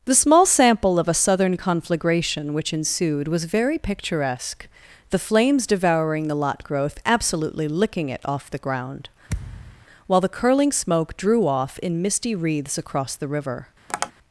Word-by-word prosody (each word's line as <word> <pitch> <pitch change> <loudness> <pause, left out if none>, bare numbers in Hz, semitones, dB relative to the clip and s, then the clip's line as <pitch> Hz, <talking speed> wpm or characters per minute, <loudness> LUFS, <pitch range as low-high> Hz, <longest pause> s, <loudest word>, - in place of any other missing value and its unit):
The 265 - +3
small 320 +8 +8
sample 230 - +5
of 170 0 +1
a 170 - +2
southern 190 +1 +3
conflagration 170 -3 -2
which 155 +1 -3
ensued 155 -1 -1
was 170 +1 -2
very 235 - 0
picturesque, 145 - -5 0.4
the 190 - +1
flames 230 +6 +2
devouring 160 -6 +1
the 150 - -3
lot 145 -2 -3
growth, 145 0 -4
absolutely 160 -9 0
licking 175 -1 -2
it 125 - -8
off 140 0 -6
the 145 - -7
ground, 130 -1 -7 1.0
while 185 -1 +4
the 190 - 0
curling 270 +6 +2
smoke 165 - 0
drew 215 +1 +2
off 135 -1 -2
in 175 -1 -4
misty 210 +3 -1
wreaths 155 -4 -3
across 140 -5 -5
the 150 - -8
river. 140 -4 -7
170 Hz, 150 wpm, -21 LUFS, 150-205 Hz, 1.0 s, small